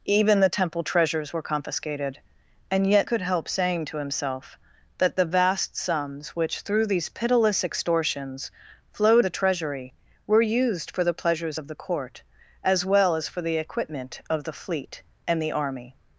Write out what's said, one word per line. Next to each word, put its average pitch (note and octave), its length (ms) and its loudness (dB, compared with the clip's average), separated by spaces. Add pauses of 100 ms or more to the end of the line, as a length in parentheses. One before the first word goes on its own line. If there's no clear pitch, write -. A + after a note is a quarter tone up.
Even G#3 320 4
the F#3+ 100 6
temple F3 320 0
treasures D#3 500 0
were D#3+ 120 -4
confiscated, D3 760 -4 (520)
and G3 180 2
yet G3+ 180 4
could A3 180 -2
help F3+ 280 -2
saying F3+ 360 0
to D3+ 120 -8
himself C#3 580 -6 (440)
that F3+ 160 2
the F#3 100 2
vast F3+ 500 0
sums D3 600 -4
which, E3 240 -2
through G#3+ 260 0
these F#3+ 240 -2
pitiless A3+ 540 2
extortions, C#3+ 880 -2 (400)
flowed A3 340 4
the F#3+ 160 0
treasury, D#3 560 -2 (340)
were G#3+ 140 6
used A3+ 520 0
for F3+ 120 0
the E3+ 100 2
pleasures E3 460 0
of C#3+ 80 -8
the D3 100 -10
court C#3+ 460 -6 (400)
as F#3 240 2
well F#3+ 300 4
as D#3 100 -2
for - 160 -6
the D#3+ 160 0
equipment D3 720 -6
of D3+ 140 0
the D#3 100 -6
fleet - 480 -6 (240)
and E3 160 0
the D#3 80 -2
army. C3+ 460 -4 (220)